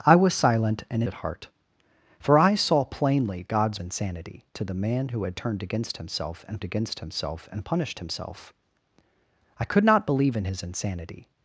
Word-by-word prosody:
I 160 +2 +11
was 185 0 +6
silent 110 -2 +2
and 115 -1 -1
at - - -6
heart, - - -8 0.7
for 145 +1 +6
I 190 +6 +7
saw 155 -8 +4
plainly 130 -9 0
God's 105 0 0
insanity 90 -1 -7
to - - -5
the 95 -2 -7
man 120 +8 -2
who 115 -4 -4
had 90 -1 -5
turned 100 0 -4
against 110 +4 -4
himself 85 +3 -6
and 110 +1 -8
against 105 +4 -4
himself 80 +3 -6
and 105 +2 -8
punished 165 -5 -2
himself. 85 -2 -9 1.1
I - - -1
could 205 0 +3
not 215 -1 +6
believe 140 -3 +2
in 105 -3 -2
his 95 -1 -4
insanity. 90 -1 -7
110 Hz, 175 wpm, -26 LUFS, 95-140 Hz, 1.1 s, I